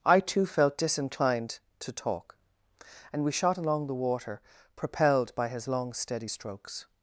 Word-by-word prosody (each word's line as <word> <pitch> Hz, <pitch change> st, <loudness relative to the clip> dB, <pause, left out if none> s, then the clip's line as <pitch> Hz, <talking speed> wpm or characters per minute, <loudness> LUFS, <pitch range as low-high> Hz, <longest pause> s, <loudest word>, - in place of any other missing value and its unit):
I 175 Hz, +2 st, +10 dB
too 195 Hz, +1 st, +2 dB
felt 145 Hz, -5 st, +3 dB
disinclined 135 Hz, -6 st, +1 dB, 0.2 s
to -, -, -8 dB
talk, -, -, -5 dB, 0.8 s
and 145 Hz, 0 st, -1 dB
we 150 Hz, -, +2 dB
shot 180 Hz, +4 st, +2 dB
along 150 Hz, -3 st, 0 dB
the 135 Hz, -2 st, -4 dB
water, 125 Hz, -4 st, -2 dB, 0.3 s
propelled 140 Hz, -5 st, +3 dB
by 120 Hz, -1 st, 0 dB
his 120 Hz, -1 st, -7 dB
long 125 Hz, -2 st, -2 dB
steady 115 Hz, -2 st, -4 dB
strokes. 100 Hz, -1 st, -8 dB
135 Hz, 155 wpm, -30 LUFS, 120-150 Hz, 0.8 s, I